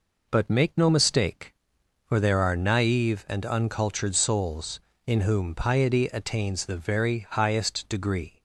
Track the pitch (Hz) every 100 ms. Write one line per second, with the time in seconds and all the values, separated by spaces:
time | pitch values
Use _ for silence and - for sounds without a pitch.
0 | _ _ _ 113 - 110 160 - 165 156
1 | - 139 95 - - _ _ _ _ _
2 | _ 113 104 95 92 87 92 117 117 123
3 | 117 104 - 101 117 117 113 - 107 -
4 | 104 90 - 107 90 78 - - _ _
5 | - 113 98 107 87 82 120 131 131 123
6 | 123 117 - 113 101 95 - 90 85 104
7 | 117 117 104 - 107 110 101 - - 104
8 | 98 92 80 _